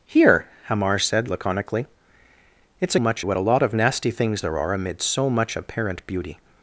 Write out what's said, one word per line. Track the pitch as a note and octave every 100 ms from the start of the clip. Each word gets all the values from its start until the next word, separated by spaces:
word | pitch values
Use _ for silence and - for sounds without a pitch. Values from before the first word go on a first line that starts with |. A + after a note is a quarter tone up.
| _
"Here," | D#4 D#4+ E2+ - -
Hamar | - G#2 G2 G2
said | - G#2+ F#2+
laconically. | F2+ G2 F#2 - G#2+ C#3 _ _ _ _ _ _ _ _ _
"It's | F3+ -
much | A2+ A2+
what | F#2+ F#2
a | G2
lot | B2+
of | B2+
nasty | A2 A#2 - A#2+
things | A#2 A2+ G#2
there | F2 D#2
are | D#2+
amid | G2 F#2 E2+
so | - - C3+
much | A#2 A2+ -
apparent | - - G#2+ F2 -
beauty. | F#2 F2 D#2+ _ _